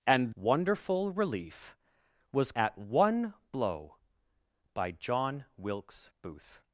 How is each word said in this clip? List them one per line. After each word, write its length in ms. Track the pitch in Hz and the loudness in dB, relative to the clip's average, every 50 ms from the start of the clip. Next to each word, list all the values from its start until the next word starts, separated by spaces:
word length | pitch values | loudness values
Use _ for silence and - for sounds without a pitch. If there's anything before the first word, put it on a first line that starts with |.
| _ | _
And 280 | 123 131 127 127 117 - | 6 6 6 4 0 -4
wonderful 760 | - 95 113 131 156 180 185 208 - - - 190 185 196 202 | -2 2 2 4 4 4 0 0 -2 0 -2 0 0 0 -2
relief 640 | 180 202 208 180 110 92 85 80 - - - - - _ _ _ _ _ _ _ _ _ _ _ | 0 -2 -2 0 0 -4 -6 -8 -16 -18 -20 -20 -20 _ _ _ _ _ _ _ _ _ _ _
was 200 | - 135 135 - - | 0 0 0 0 2
at 200 | 120 110 107 - | 0 0 0 0
one 580 | 98 104 101 113 147 196 214 226 233 233 214 202 _ _ _ | -6 -10 -2 2 4 4 4 4 0 -2 -4 -8 _ _ _
blow 460 | - 135 120 98 85 76 78 76 - _ _ _ _ _ _ _ _ _ _ _ _ _ _ _ _ | -4 -2 0 0 -2 -4 -10 -16 -20 _ _ _ _ _ _ _ _ _ _ _ _ _ _ _ _
by 160 | 107 92 90 | -4 -4 -4
John 540 | - - - - 123 127 131 135 139 143 135 _ _ | -4 -8 -4 -2 -2 0 0 -2 -6 -8 -12 _ _
Wilkes 540 | - 92 104 101 101 - - - - - - _ _ | -8 -6 -4 -4 -6 -8 -14 -20 -20 -20 -20 _ _
Booth. 400 | - 90 76 73 - - - - _ _ | -14 -14 -14 -14 -20 -20 -20 -20 _ _